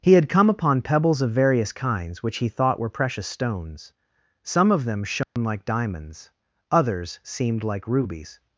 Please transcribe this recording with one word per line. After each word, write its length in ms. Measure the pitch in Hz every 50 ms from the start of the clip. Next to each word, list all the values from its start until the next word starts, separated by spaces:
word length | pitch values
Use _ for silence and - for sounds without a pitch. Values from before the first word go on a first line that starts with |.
He 120 | - 180 185
had 160 | 180 156 -
come 200 | - 185 208 214
upon 320 | 214 - 165 151 135 131
pebbles 400 | - - 151 151 156 165 156 127
of 80 | 135 117
various 420 | 110 127 135 135 131 120 107 -
kinds 520 | - - 135 127 113 95 85 85 90 - -
which 140 | 113 -
he 120 | - 123 110
thought 300 | _ - 131 131 123 -
were 100 | 117 113
precious 380 | - - 135 127 - - 101
stones. 680 | - - - 127 120 107 90 82 80 78 76 - - _ _ _ _ _ _ _ _ _ _
Some 300 | _ - - 175 185 214
of 140 | 208 156 127
them 180 | 117 107 101 101
shone 400 | - - - - _ _ 123 117
like 200 | 113 107 98 _
diamonds; 680 | - 110 117 120 107 92 80 78 78 80 - - _ _ _ _ _ _ _ _ _
others 480 | 160 170 143 120 98 87 87 85 - -
seemed 440 | _ - - - 127 117 113 110 110
like 200 | 107 101 101 -
rubies. 540 | 113 120 135 127 98 85 80 78 - - _ _ _ _